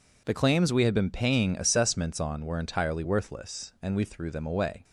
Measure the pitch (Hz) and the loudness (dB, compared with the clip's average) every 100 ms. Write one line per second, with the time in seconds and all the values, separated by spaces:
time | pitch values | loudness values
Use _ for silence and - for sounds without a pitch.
0 | _ _ - 107 135 156 170 127 117 104 | _ _ -4 2 2 4 4 4 4 4
1 | 95 - 123 131 95 87 - 117 117 - | 0 0 2 4 2 2 0 2 2 0
2 | 85 - 78 76 78 85 82 - 80 80 | -4 -2 -4 -4 -4 -4 -2 -2 -2 -2
3 | 80 101 - - - - - _ 95 98 | 0 0 -2 -12 -12 -14 -14 _ -2 -2
4 | 107 - 82 78 78 90 90 - - | -2 -4 -6 -4 -4 -2 -2 -4 -18